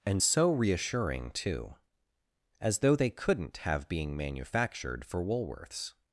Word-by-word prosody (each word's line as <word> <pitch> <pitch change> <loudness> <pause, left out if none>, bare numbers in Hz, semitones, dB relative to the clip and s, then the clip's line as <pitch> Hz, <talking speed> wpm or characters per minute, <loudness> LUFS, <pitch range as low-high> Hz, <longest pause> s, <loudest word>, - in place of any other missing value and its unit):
And 95 -2 +2
so 160 - +7
reassuring, 95 - 0
too, - - -4 0.9
as 110 -2 +2
though 140 +4 +7
they 135 -4 +2
couldn't 100 - -1
have 75 -2 -3
being 75 -4 -3
manufactured 65 -3 -3
for 90 0 -4
Woolworth's. 115 +5 -4
95 Hz, 125 wpm, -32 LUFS, 75-120 Hz, 0.9 s, so